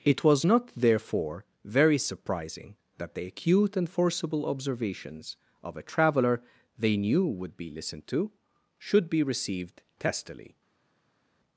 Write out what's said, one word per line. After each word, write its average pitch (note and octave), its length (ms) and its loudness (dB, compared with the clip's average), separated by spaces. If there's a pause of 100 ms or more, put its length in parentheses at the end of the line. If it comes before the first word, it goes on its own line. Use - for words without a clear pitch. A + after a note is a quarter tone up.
It C#3+ 200 2
was D3+ 240 6
not, A#3+ 320 4
therefore, G#2+ 640 0 (220)
very C#3+ 320 4
surprising F2+ 800 -8 (220)
that E2+ 160 -10
the F2 100 -6
acute F#3+ 500 0
and F3 140 -2
forcible D#3+ 560 -2
observations A#2+ 920 -6 (260)
of E2 140 -12
a D#2 80 -12
traveller C3+ 580 2 (360)
they A2 180 2
knew A#2 320 2
would F#2 300 -8
be E2+ 120 -10
listened D#2 380 -10
to, F#3 240 -2 (460)
should G3 320 2
be D#3+ 140 0
received G2 600 -4 (160)
testily. - 560 -8 (1000)